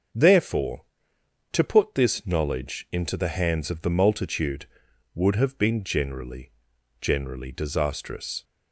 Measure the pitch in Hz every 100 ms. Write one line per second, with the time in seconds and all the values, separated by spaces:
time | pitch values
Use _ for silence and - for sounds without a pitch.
0 | _ 107 160 294 - 76 65 62 _ _
1 | _ _ _ _ _ - - 214 - -
2 | 120 - 98 85 73 65 67 - - 87
3 | 85 85 87 85 85 82 80 82 87 87
4 | 101 107 87 - 73 69 - _ _ _
5 | _ - 92 101 135 _ 107 113 95 78
6 | 69 67 62 64 67 _ _ _ _ _
7 | - 71 67 65 65 67 76 78 73 71
8 | - 55 - - _ _ _